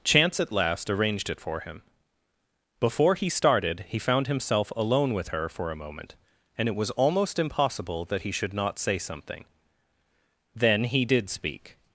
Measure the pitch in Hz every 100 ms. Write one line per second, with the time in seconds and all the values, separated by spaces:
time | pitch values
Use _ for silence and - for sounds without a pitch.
0 | - 151 170 - 165 101 85 85 - 98
1 | 107 104 - 80 - 80 - 78 _ _
2 | _ _ _ _ _ _ _ _ 117 -
3 | 160 185 180 - 156 117 87 87 - 110
4 | - 127 139 139 - 107 104 - 110 131
5 | 139 101 85 80 80 - 85 78 76 76
6 | 76 - _ _ _ - 117 104 107 -
7 | 139 185 202 - 156 - 135 - 90 82
8 | 87 98 101 - 98 104 101 - - 95
9 | - 78 - 85 - _ _ _ _ _
10 | _ _ _ _ _ 110 117 104 120 135
11 | 120 127 98 - 80 - - - _